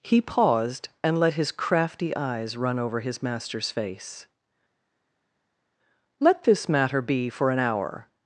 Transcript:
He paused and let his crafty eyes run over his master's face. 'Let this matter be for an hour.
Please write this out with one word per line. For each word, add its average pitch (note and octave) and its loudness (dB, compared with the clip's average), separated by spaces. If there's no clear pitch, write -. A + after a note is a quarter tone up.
He A#3 4
paused B2+ 0
and E3 2
let E3 4
his D#3 -2
crafty - -2
eyes A#2 -4
run B2 0
over A#2 -2
his A#2+ -6
master's A#2+ -4
face. - -8
'Let E4+ 4
this - 4
matter C#3 2
be B2 -2
for C3 0
an C3 0
hour. A2 -2